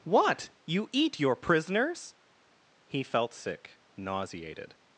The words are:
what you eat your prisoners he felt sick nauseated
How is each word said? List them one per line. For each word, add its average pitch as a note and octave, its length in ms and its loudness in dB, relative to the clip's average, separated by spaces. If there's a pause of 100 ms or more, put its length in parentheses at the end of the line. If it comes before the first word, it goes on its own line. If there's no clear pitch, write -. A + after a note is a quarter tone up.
what C4 460 4 (160)
you F#3 260 -2
eat D4 300 0
your C3+ 160 4
prisoners G3 800 0 (720)
he C3+ 160 -4
felt A#2+ 300 0
sick - 480 -10 (160)
nauseated F#2+ 800 -8 (200)